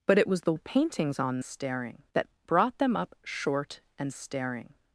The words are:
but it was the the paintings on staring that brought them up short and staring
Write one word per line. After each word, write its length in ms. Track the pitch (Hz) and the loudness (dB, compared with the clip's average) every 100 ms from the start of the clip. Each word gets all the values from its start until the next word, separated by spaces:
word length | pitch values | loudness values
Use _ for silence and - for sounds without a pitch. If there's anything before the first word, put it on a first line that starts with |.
but 140 | - 196 | 6 4
it 80 | - | 6
was 140 | 185 | 2
the 120 | - | 0
the 60 | 160 | 0
paintings 600 | - 262 320 - 151 139 | 0 0 0 0 -2 0
on 220 | 131 127 | -2 -2
staring 640 | - - 139 127 120 - _ | -6 -8 -6 -6 -8 -12 _
that 140 | 160 - _ - | -4 -4 _ 0
brought 320 | 170 233 - | 2 2 0
them 180 | 269 190 | 0 0
up 180 | 180 - | -4 -10
short 560 | - - 156 139 143 - _ - | -12 -6 -2 -2 -4 -14 _ -8
and 140 | 143 | -8
staring 640 | - - 139 127 120 - - _ | -8 -10 -6 -6 -8 -12 -20 _